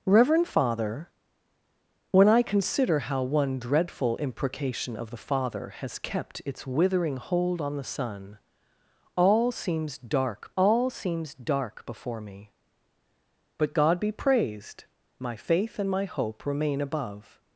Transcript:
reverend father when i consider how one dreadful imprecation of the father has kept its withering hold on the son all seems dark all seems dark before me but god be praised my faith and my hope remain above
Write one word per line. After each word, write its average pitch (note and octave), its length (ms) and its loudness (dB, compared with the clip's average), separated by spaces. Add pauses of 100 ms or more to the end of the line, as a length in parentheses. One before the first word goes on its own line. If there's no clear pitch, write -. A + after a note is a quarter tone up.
reverend C4+ 400 6
father A#2 640 0 (1000)
when G3 160 8
i A#3 140 6
consider G3+ 580 2
how C3 240 -2
one C3+ 340 0
dreadful A#2+ 600 0
imprecation B2+ 800 -4
of A#2 120 -8
the A#2+ 60 -8
father A2+ 540 -4 (100)
has - 180 -8
kept - 460 -8
its - 220 -8
withering E3 500 0
hold F3 460 -2
on C#3+ 160 -4
the C3+ 60 -6
son G#2 560 -8 (760)
all A3 360 4
seems D#3+ 460 -4
dark B2+ 580 -2
all A3+ 340 4
seems E3 440 -4
dark C3 520 -4
before A#2 340 -6
me G#2 320 -12 (1080)
but D3+ 160 0
god D#3+ 240 4
be G#3+ 120 0
praised D3+ 760 -2 (340)
my A#2+ 180 -6
faith F#3 420 0
and G3 80 -2
my F#3+ 180 0
hope A#2 420 -4
remain C#3+ 340 0
above B2+ 580 -6 (160)